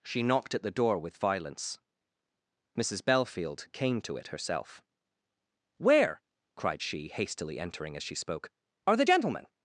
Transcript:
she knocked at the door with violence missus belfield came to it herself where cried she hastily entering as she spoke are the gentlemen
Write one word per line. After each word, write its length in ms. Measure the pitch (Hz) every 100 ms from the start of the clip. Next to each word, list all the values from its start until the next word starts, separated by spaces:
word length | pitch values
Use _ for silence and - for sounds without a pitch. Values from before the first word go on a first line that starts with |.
she 200 | - 127
knocked 320 | 120 131 -
at 80 | 127
the 80 | 104
door 260 | 95 117 95
with 200 | 80 -
violence 600 | 101 98 78 69 - - _ _ _ _ _ _ _ _ _
missus 260 | - 113 98
belfield 680 | - 131 123 - 80 73 -
came 300 | - 131 120
to 160 | - 67
it 120 | -
herself 520 | 78 - 80 - - _ _ _ _ _ _ _ _ _ _
where 460 | 185 302 214 76 _ _ _
cried 280 | - 92 76
she 260 | - 78 78
hastily 500 | - 101 - 78 67
entering 380 | 87 - 78 73
as 80 |
she 100 | -
spoke 380 | 76 - 80 - _ _ _ -
are 100 | 226
the 100 |
gentlemen 420 | 285 359 214 107 - _